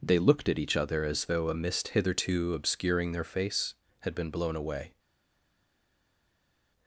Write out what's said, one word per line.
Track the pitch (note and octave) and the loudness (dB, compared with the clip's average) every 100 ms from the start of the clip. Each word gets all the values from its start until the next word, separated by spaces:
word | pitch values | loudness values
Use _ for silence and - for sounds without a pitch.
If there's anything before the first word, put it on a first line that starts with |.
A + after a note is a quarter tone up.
They | D2+ F2+ | 4 6
looked | F2+ D3 - | 6 4 2
at | D#2 | 0
each | D2 | 0
other | - D2 D#2 | 0 0 0
as | D2+ D2+ | 0 -2
though | - E2+ D#2+ | -2 0 0
a | |
mist | D#2+ E2+ - - | 0 -2 -2 0
hitherto | G#2+ F#2 F2 - F2+ F2 | 2 2 0 0 0 0
obscuring | D#2+ - - F2+ F2 F2 | -2 -2 -2 2 2 0
their | E2+ | -4
face | E2 F#2 G2 - - - _ _ | -4 -2 -2 -2 -6 -10 _ _
had | - | -6
been | E2 D#2+ | -4 -4
blown | E2 E2+ | -2 -2
away. | D#2+ D2+ C#2 - _ _ _ _ _ _ _ _ _ _ _ _ _ _ _ _ _ _ _ | -2 -4 -6 -8 _ _ _ _ _ _ _ _ _ _ _ _ _ _ _ _ _ _ _